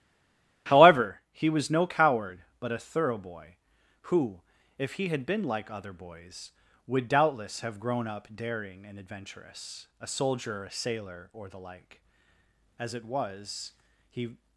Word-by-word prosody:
However, -, -, +9 dB
he 155 Hz, -, -1 dB
was 150 Hz, -2 st, -1 dB
no 170 Hz, +3 st, +3 dB
coward, 110 Hz, -, +2 dB, 0.2 s
but 120 Hz, -1 st, -6 dB
a 115 Hz, -, -5 dB
thorough 125 Hz, -7 st, -2 dB
boy, 85 Hz, -3 st, -18 dB, 0.5 s
who, 115 Hz, -, -1 dB, 0.4 s
if 135 Hz, -1 st, -5 dB
he 195 Hz, -1 st, -4 dB
had 150 Hz, -5 st, -3 dB
been 205 Hz, -, -2 dB
like 110 Hz, -, -5 dB
other 100 Hz, -2 st, -12 dB
boys, 85 Hz, -2 st, -16 dB, 0.4 s
would 125 Hz, -1 st, -2 dB
doubtless 140 Hz, -8 st, +2 dB
have 115 Hz, -4 st, -9 dB
grown 120 Hz, 0 st, -3 dB
up 105 Hz, -1 st, -11 dB
daring 105 Hz, -4 st, -9 dB
and 100 Hz, -1 st, -17 dB
adventurous 100 Hz, 0 st, -14 dB
a -, -, -14 dB
soldier, 125 Hz, -6 st, -3 dB
a 95 Hz, -, -16 dB
sailor, 95 Hz, -7 st, -7 dB
or 105 Hz, -3 st, -15 dB
the 95 Hz, -, -18 dB
like. 90 Hz, -1 st, -19 dB, 0.8 s
As 120 Hz, 0 st, -7 dB
it 120 Hz, -1 st, -9 dB
was, 100 Hz, -5 st, -7 dB, 0.4 s
he 120 Hz, -1 st, -9 dB
110 Hz, 150 wpm, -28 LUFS, 95-130 Hz, 0.8 s, However